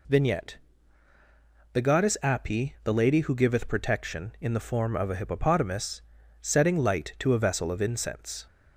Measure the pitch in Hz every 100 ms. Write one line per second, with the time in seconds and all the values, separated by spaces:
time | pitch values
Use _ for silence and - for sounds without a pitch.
0 | - 139 135 87 - - - _ _ _
1 | _ _ - _ _ _ _ 123 127 156
2 | 208 - 139 123 - 107 139 - - 110
3 | 117 156 151 127 123 117 - 107 - 107
4 | - 82 98 - 117 113 - 120 113 98
5 | 95 92 98 87 156 170 104 98 - -
6 | - - - - - 151 156 180 117 95
7 | - - 135 120 104 - 85 90 101 90
8 | - 58 - - - _ _